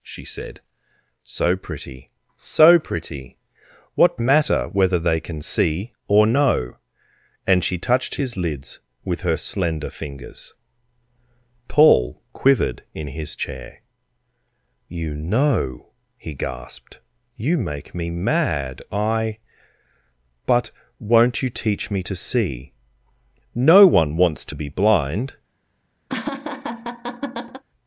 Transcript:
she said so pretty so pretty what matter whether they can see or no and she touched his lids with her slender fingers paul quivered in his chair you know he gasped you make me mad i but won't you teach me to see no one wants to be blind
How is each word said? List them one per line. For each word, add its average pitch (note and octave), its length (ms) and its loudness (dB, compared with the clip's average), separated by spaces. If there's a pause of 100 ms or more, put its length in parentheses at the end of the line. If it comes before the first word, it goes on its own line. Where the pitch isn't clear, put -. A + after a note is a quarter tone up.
she - 240 -14
said A#1 360 -10 (600)
so E2+ 320 0
pretty C2 540 -10 (260)
so E3 440 6
pretty D2 580 -8 (580)
what F3 240 2
matter A#2 520 2
whether F#2 280 2
they E2 200 0
can D#2 220 -6
see F2 540 0 (140)
or G#2 200 4
no A2 500 0 (720)
and F#2 180 4
she F2+ 140 -2
touched - 360 0
his C3 220 -4
lids D#2 420 -4 (260)
with F2+ 160 -2
her E2 160 0
slender D#2+ 540 -2
fingers C2+ 640 -10 (1120)
paul F2 540 2 (120)
quivered F2 500 2 (100)
in D2+ 160 -6
his D2 260 -6
chair B1+ 460 -10 (1080)
you D#2+ 280 -4
know E2 760 0 (240)
he D#2 180 -8
gasped B1+ 680 -8 (360)
you D3 220 0
make D2 360 -4
me E2+ 160 -2
mad F2 720 -2 (100)
i A2 460 -2 (1080)
but A#2+ 260 0 (260)
won't A#2 440 4
you B2+ 80 -2
teach - 420 -2
me F#2+ 120 0
to F#2 120 -4
see C#2+ 560 0 (840)
no E3 320 8
one E2 300 4
wants E2+ 300 2
to - 100 -6
be D2 160 -6
blind F#2+ 680 0 (2500)